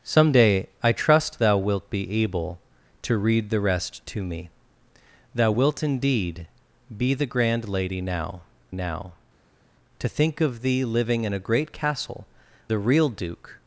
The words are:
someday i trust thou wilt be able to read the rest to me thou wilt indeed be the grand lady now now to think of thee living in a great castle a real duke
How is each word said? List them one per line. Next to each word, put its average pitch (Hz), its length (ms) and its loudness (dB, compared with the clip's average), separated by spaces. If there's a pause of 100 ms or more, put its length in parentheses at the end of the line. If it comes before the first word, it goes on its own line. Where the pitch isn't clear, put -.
someday 120 640 4 (140)
i 117 120 2
trust - 440 2
thou 104 200 4
wilt 98 340 -2
be 101 320 -2
able 85 360 -4 (440)
to 117 140 0
read 110 340 2
the 110 80 0
rest 95 480 -2
to 104 160 -6
me 85 280 -8 (840)
thou 113 160 4
wilt 127 320 2
indeed 123 640 -2 (500)
be 127 180 0
the 135 120 -2
grand 117 420 0
lady 95 320 -2
now 90 400 -4 (320)
now 87 400 -6 (880)
to 117 120 -4
think 156 320 0
of 123 180 -2
thee 127 240 0
living 117 400 0
in 104 80 -2
a 98 80 -4
great 120 320 -2
castle - 560 -6 (440)
a 107 80 0
real 135 300 2
duke 92 460 -10 (100)